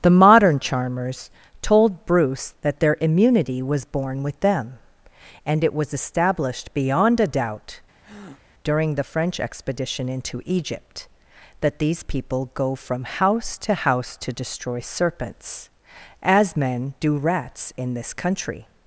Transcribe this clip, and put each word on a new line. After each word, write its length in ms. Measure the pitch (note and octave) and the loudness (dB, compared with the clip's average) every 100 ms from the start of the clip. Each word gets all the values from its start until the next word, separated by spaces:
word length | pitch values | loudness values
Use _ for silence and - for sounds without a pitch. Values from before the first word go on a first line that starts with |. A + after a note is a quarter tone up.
The 80 | F3+ | 6
modern 500 | F3+ F#3+ A3+ G3+ C#3+ | 8 10 10 8 2
charmers 680 | - C3 B2+ B2+ B2 B2+ - _ - - | -2 -4 -2 -4 -6 -8 -14 _ -20 -10
told 440 | - G#3+ A3 F3 - | 4 6 6 0 2
Bruce 460 | F3 C3+ C3+ - _ | 4 4 0 -10 _
that 160 | D3 C#3 | -4 2
their 180 | D#3 D3+ | 2 2
immunity 600 | D#3+ D#3+ A#3 A#3 C3+ B2+ | 2 4 6 4 2 -4
was 240 | C3 C#3+ | -2 -2
born 380 | - C#3+ C3+ C3+ | -2 -6 -4 -4
with 160 | C#3+ - | -6 0
them; 380 | G3 F3+ A2+ B2+ _ _ - _ - - | 0 0 -4 -14 _ _ -20 _ -20 -12
and 180 | - D#3 | -4 0
it 120 | D#3+ | 0
was 180 | D3 D3+ | 0 -4
established 800 | C#3 - - F3+ F#3 C3+ - - | -6 -6 -2 0 0 -4 -6 -8
beyond 460 | C#3+ C3 C#3 A3 A#3+ | -4 -2 2 2 2
a 80 | G3 | 0
doubt, 540 | C3+ A#2 G#2+ - - _ _ - G#3 G3 C#3 _ _ | 0 -4 -8 -16 -20 _ _ -20 -20 -20 -20 _ _
during 320 | - D3+ D#3+ C#3+ | -2 0 0 -2
the 80 | |
French 360 | - D#3+ E3+ - | -4 -2 -4 -4
expedition 680 | - - - B2 C3 - B2+ | -8 -6 -8 -6 -6 -4 -6
into 320 | C3 - A#2+ | -6 -8 -10
Egypt, 640 | - F#3 D3+ - _ - - _ _ - - - | -4 -4 -4 -10 _ -20 -20 _ _ -20 -20 -2
that 180 | D3 - | -2 0
these 240 | D3+ E3 | -2 -2
people 480 | - C3+ - C3 C3 | -4 -4 -2 -4 -4
go 220 | - C3 C3 | -4 -4 -4
from 300 | - B2+ B2+ | -6 -6 -6
house 520 | - F#3+ A3+ - - | 0 2 2 -4 -8
to 160 | - - | -2 0
house 420 | D3+ B2+ B2 - | 2 0 -2 -10
to 160 | - | -8
destroy 480 | A#2+ B2+ - B2+ B2 | -8 -10 -8 -8 -8
serpents, 880 | - - F3 - A2+ - - - - _ _ - - - | -8 -2 -2 -2 -12 -10 -16 -18 -20 _ _ -20 -20 -6
as 360 | - G3 G3+ D#3 | 2 4 4 0
men 360 | C3 B2 C3+ - | -2 -2 -6 -2
do 160 | D3+ D3 | -2 0
rats 560 | D3+ F3+ B2 - - - | 0 -2 -6 -14 -16 -8
in 160 | B2+ | -6
this 180 | A#2+ A2+ | -6 -8
country. 560 | - F3+ F#3+ - G2 A2 _ | -6 -4 -4 -6 -10 -16 _